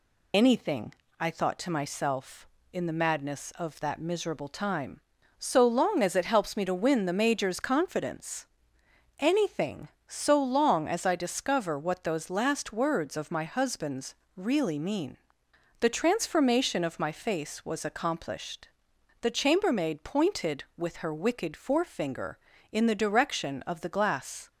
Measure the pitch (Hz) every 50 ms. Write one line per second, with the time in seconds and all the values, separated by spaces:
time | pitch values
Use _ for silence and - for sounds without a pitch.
0 | _ _ _ _ _ _ - 196 233 262 240 - _ 175 147 120 104 - - _
1 | _ _ _ _ 170 165 160 - 170 135 - - - 185 170 147 143 - - -
2 | 165 143 135 131 - - - - - - _ _ _ _ - 180 175 170 156 165
3 | 165 160 160 151 139 143 143 139 - - - - 175 160 - - 151 147 135 -
4 | 156 170 175 165 - 170 156 131 143 139 - - 202 202 190 156 135 95 - -
5 | _ _ _ _ _ _ _ _ - - - 269 247 240 233 254 311 403 440 320
6 | 214 - 262 190 - 175 226 214 196 - - 214 196 180 185 180 196 269 294 226
7 | 190 180 175 196 220 233 226 196 208 190 175 - - - 262 294 359 - - 185
8 | 156 120 71 - - - - - - _ _ _ _ _ _ _ _ _ _ _
9 | _ _ _ - 277 311 359 440 415 - - - 165 131 95 - - - _ _
10 | _ _ - - - - 294 294 277 254 247 277 302 277 202 160 151 - 170 170
11 | - 190 180 170 175 175 - - - - 277 269 202 175 151 139 151 180 175 -
12 | - 180 160 160 156 - 180 196 240 277 285 - - - - 208 262 302 294 202
13 | 156 139 - 156 147 - 175 156 160 160 - 254 269 254 - - 165 147 135 131
14 | 139 - - _ _ _ _ 185 185 226 269 302 277 185 151 143 151 190 214 202
15 | 147 123 120 _ _ _ _ _ _ _ _ _ _ _ _ _ - 233 233 -
16 | - 320 392 453 - - - 330 277 247 233 247 262 - - 185 175 165 - -
17 | 165 151 156 - - 240 202 160 147 - - - _ 170 165 156 - 151 - -
18 | - 170 165 170 - - 95 - - - - - - _ _ _ _ _ _ _
19 | _ _ _ _ - 233 233 - - 285 320 392 427 381 262 202 165 160 160 -
20 | _ - - 285 320 403 - - - 160 147 139 - _ _ - 170 170 - -
21 | - 160 156 156 170 233 240 - - 160 156 - - - 269 320 349 - - -
22 | 160 139 123 - 98 78 - _ _ _ _ - _ _ - 220 226 226 220 196
23 | 220 208 202 233 285 285 - - - 143 139 131 - - 175 160 - 170 - 190
24 | 208 202 160 131 - - - - - - _ _